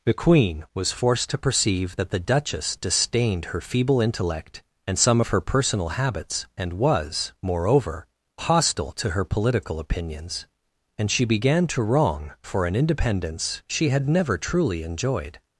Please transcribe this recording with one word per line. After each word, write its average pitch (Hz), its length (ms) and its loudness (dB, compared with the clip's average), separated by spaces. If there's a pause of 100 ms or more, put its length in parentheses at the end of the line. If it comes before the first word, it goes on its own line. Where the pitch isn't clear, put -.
The 110 120 2
Queen 101 580 4
was 95 180 -2
forced 123 380 0
to - 80 -4
perceive 92 600 0
that 95 120 -4
the 98 120 -2
Duchess 120 560 -2
disdained 104 680 0
her 87 140 -6
feeble 127 400 2
intellect 92 640 -2 (240)
and 92 100 -2
some 117 240 4
of 117 100 2
her 98 120 2
personal 107 500 0
habits, 104 560 -4 (120)
and 90 160 -4
was, 92 580 -2 (100)
moreover, 87 640 0 (340)
hostile 156 520 0
to - 200 -4
her 95 120 0
political 104 560 -2
opinions; 82 680 -6 (520)
and 107 120 0
she - 140 2
began 127 440 2
to - 140 -2
wrong 104 500 0 (100)
for 95 240 -2
an 87 100 0
independence 110 920 0
she - 200 0
had 135 180 2
never 151 300 2
truly 104 460 0
enjoyed. 85 560 -4 (220)